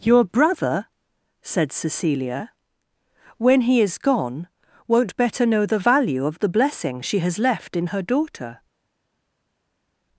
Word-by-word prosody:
"Your 240 +2 +6
brother," 290 - +1 0.6
said 160 -6 -1
Cecilia, 150 - -3 0.9
"when 255 +2 +5
he 245 0 +3
is 200 -5 0
gone, 175 - -1 0.4
won't 230 -4 +2
better 245 0 +1
know 215 -3 +2
the 220 - +1
value 215 - +2
of 150 +3 -4
the 205 - 0
blessing 195 - -1
she 200 - -1
has 180 0 -2
left 230 -6 -1
in 175 0 -1
her 195 +3 -4
daughter." 180 - -4
210 Hz, 130 wpm, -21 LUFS, 165-245 Hz, 0.9 s, Your